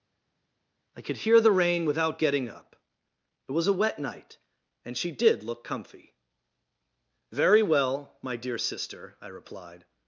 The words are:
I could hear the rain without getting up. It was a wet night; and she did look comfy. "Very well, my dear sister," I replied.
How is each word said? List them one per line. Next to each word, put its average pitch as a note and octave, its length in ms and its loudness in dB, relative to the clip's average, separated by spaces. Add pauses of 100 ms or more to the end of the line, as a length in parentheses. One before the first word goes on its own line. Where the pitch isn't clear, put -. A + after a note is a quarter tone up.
(960)
I B2 60 -12
could C3+ 160 -4
hear A3+ 220 6
the A3 120 6
rain F3 340 2
without D#3 340 0
getting C#3 300 0
up. - 260 -18 (720)
It C3 40 -8
was D#3+ 140 0
a G3 60 2
wet G3+ 260 0
night; A#2+ 400 -8 (460)
and A#2+ 120 -10
she - 140 -4
did D3 320 2
look A2+ 200 -8
comfy. - 520 -10 (1160)
"Very F3 320 4
well, C#3+ 600 0
my B2+ 140 -6
dear A#2+ 200 -4
sister," G2 640 -8
I G#2+ 80 -14
replied. F2+ 560 -14 (240)